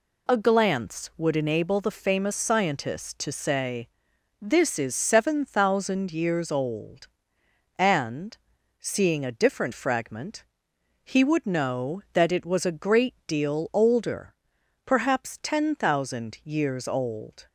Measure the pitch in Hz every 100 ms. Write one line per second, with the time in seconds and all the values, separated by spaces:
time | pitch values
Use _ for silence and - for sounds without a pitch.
0 | _ _ - 247 233 226 214 135 101 -
1 | - - 160 156 151 156 175 202 208 -
2 | - 190 196 - - 220 180 143 - 85
3 | - - - - - 139 127 120 117 _
4 | _ _ _ _ 208 320 339 - 131 -
5 | - 220 311 302 277 214 196 196 190 190
6 | 190 160 165 170 165 143 127 110 104 -
7 | - _ _ _ _ _ _ - 190 175
8 | 113 127 208 - _ _ _ _ - -
9 | 190 151 131 117 254 - 160 - 139 117
10 | 117 110 170 - _ _ _ _ _ _
11 | - 262 269 320 214 170 131 127 127 180
12 | _ 175 170 175 165 185 185 156 190 226
13 | 247 _ - 151 143 151 165 196 226 240
14 | 180 101 95 _ _ _ _ _ - 254
15 | 247 262 - - - 302 302 294 185 143
16 | 135 123 113 - 156 151 143 127 - 127
17 | 123 110 117 - -